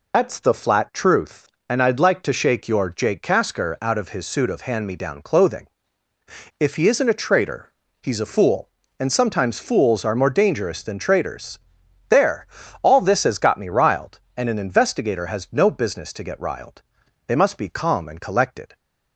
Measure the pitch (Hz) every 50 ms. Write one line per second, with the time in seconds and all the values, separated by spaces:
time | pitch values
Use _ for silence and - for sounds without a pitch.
0 | _ _ - 226 254 247 - - - 131 113 - - 113 104 104 107 _ - -
1 | - 185 170 110 78 - - - _ _ _ _ _ - 123 127 127 127 127 120
2 | 165 185 185 180 - 156 - - - 143 123 117 - - 110 104 95 90 87 -
3 | 127 113 101 85 - - 185 220 220 - - - 92 85 80 - 113 113 110 107
4 | 95 - - 98 82 - - 143 127 104 87 80 - - 120 110 107 98 92 82
5 | 92 80 71 73 - - - 170 196 160 101 - - _ _ _ _ _ _ _
6 | _ _ _ _ _ _ - - - - _ _ 151 139 - - 156 202 247 -
7 | 277 240 214 - - - 214 143 101 - 64 64 - _ _ _ _ _ _ _
8 | _ 139 120 104 110 - - 220 196 131 98 82 - _ _ _ _ _ _ _
9 | 131 135 - - 247 226 - 180 131 117 107 - - - 247 202 147 120 113 101
10 | - 113 110 123 131 135 131 190 214 208 151 101 101 85 82 - - - 101 98
11 | - - 190 185 - - - - - - - - _ _ _ _ _ _ _ _
12 | _ _ 226 277 247 120 80 - - _ - - - - - - - 185 254 277
13 | 196 180 202 - - 131 107 - - 127 - - 101 90 90 117 151 151 101 71
14 | 71 - - _ _ _ _ - 123 120 113 107 98 95 92 214 247 - - -
15 | 110 107 98 87 87 85 107 101 - _ - 131 180 214 143 - 123 101 - 90
16 | 78 - - - 92 87 76 - 87 80 67 62 62 - _ - _ _ _ _
17 | _ _ _ _ _ - 117 143 190 202 - - 107 87 _ - - 170 143 98
18 | 80 76 80 85 - - 95 113 135 - _ - - _ - _ _ _ _ _
19 | _ _ _